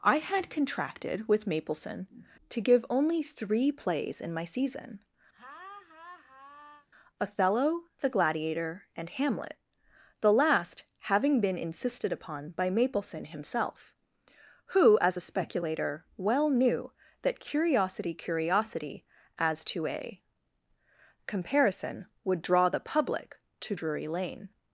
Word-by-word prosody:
I - - +6
had 380 +4 -1
contracted 280 -6 -3
with 215 0 +3
Mapleson 155 +1 -3 0.4
to 235 - -3
give 245 +2 +6
only 310 +6 +2
three 260 -3 0
plays 180 - -3
in 170 - -7
my 165 +1 -4
season, 250 0 -4 2.2
"Othello," 225 - +1 0.2
"The 270 - +2
Gladiator," 160 -3 -1
and 165 0 -7
"Hamlet," 280 +7 -3 0.6
the 210 -1 +6
last 275 - +4 0.2
having 260 +7 +3
been 190 -4 +1
insisted 175 +10 -2
upon 150 -1 -7
by 185 +2 -1
Mapleson 205 - 0
himself, 155 +9 -3 0.7
who, 275 - +7
as 180 +1 +4
a 180 - -3
speculator, 160 -3 -2
well 250 +11 +2
knew 255 -3 +2 0.3
that - - -1
curiosity 210 - 0
curiosity 165 -1 -1 0.3
as 160 -1 +1
to 165 -4 -3
a - - -6 1.0
Comparison 200 -1 +1 0.2
would 185 -3 0
draw 180 +1 +4
the - - -1
public 305 -1 -2 0.2
to 205 - -4
Drury 160 -4 -4
Lane. 180 +4 -5
200 Hz, 115 wpm, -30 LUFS, 165-260 Hz, 2.2 s, who